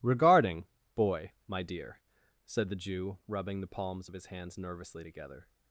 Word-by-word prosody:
"Regarding 125 - +7 0.3
boy, - - +1 0.2
my 95 -1 -4
dear?" 90 -1 -10 0.4
said 110 -5 -1
the 100 - -4
Jew, 95 +1 -6
rubbing 100 -2 -5
the 95 - -8
palms 95 0 -7
of 85 - -18
his 95 -1 -12
hands 90 -2 -11
nervously 90 -2 -10
together. 80 -1 -15
95 Hz, 160 wpm, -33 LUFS, 90-100 Hz, 0.4 s, Regarding